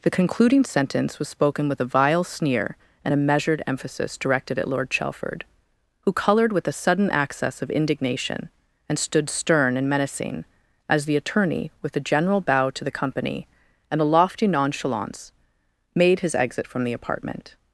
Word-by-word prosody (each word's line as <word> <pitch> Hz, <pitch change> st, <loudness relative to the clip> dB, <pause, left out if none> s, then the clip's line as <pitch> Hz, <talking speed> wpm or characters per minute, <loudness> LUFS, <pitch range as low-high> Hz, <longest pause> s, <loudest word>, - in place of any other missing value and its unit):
The 170 Hz, -, +3 dB
concluding 235 Hz, +9 st, +4 dB
sentence 140 Hz, -, -1 dB
was 150 Hz, -, -5 dB
spoken 145 Hz, 0 st, 0 dB
with 140 Hz, -, -3 dB
a 125 Hz, -, 0 dB
vile 140 Hz, +7 st, +4 dB
sneer 145 Hz, -8 st, -2 dB, 0.3 s
and 145 Hz, -, +1 dB
a 145 Hz, -, +3 dB
measured 145 Hz, +2 st, +2 dB
emphasis 135 Hz, -, -5 dB
directed -, -, -1 dB
at -, -, -1 dB
Lord -, -, -2 dB
Chelford, -, -, -3 dB, 0.6 s
who 195 Hz, -, +1 dB
coloured 220 Hz, +2 st, +3 dB
with 170 Hz, -1 st, 0 dB
a -, -, +1 dB
sudden 185 Hz, +6 st, +2 dB
access 140 Hz, -3 st, -2 dB
of 135 Hz, -, -5 dB
indignation, 140 Hz, -4 st, -2 dB, 0.4 s
and 150 Hz, 0 st, -2 dB
stood 150 Hz, -1 st, +1 dB
stern 140 Hz, -5 st, +3 dB
and 135 Hz, +1 st, -1 dB
menacing, 140 Hz, 0 st, -2 dB, 0.4 s
as 150 Hz, -1 st, +3 dB
the 150 Hz, -1 st, +1 dB
attorney, 165 Hz, +1 st, -1 dB
with 150 Hz, -1 st, -4 dB
a 140 Hz, -, -6 dB
general 175 Hz, +8 st, +2 dB
bow 135 Hz, -6 st, +2 dB
to 150 Hz, -, -9 dB
the 140 Hz, -, -4 dB
company, 135 Hz, -1 st, -4 dB, 0.5 s
and 150 Hz, -, 0 dB
a 155 Hz, -, +3 dB
lofty 175 Hz, +7 st, +4 dB
nonchalance, 140 Hz, -, -2 dB, 0.6 s
made 180 Hz, +2 st, +5 dB
his 175 Hz, -7 st, -2 dB
exit 125 Hz, -1 st, -1 dB
from 125 Hz, 0 st, -4 dB
the 120 Hz, -, -2 dB
apartment. -, -, -8 dB
150 Hz, 170 wpm, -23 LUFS, 135-175 Hz, 0.6 s, made